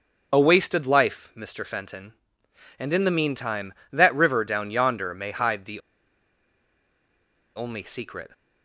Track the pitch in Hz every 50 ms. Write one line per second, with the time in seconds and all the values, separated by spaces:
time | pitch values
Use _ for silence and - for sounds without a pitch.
0 | _ _ _ _ _ _ - 143 143 156 175 165 - - - 127 127 127 139 139
1 | 127 104 - - - - _ 113 107 - - - 104 - - 101 98 95 - 95
2 | 95 104 _ _ _ _ _ _ _ _ _ _ - - - _ 127 139 156 185
3 | 196 190 175 165 156 147 135 - 123 117 107 104 98 95 - _ - _ - 139
4 | 175 175 123 139 165 156 131 117 110 101 107 104 104 104 107 120 127 131 120 101
5 | 98 90 87 92 98 101 101 - 120 117 110 101 92 101 104 95 _ _ _ _
6 | _ _ _ _ _ _ _ _ _ _ _ _ _ _ _ _ _ _ _ _
7 | _ _ _ _ _ _ _ _ _ _ _ 110 120 120 117 107 95 - - 127
8 | 110 - - 90 - - - _ _ _ _ _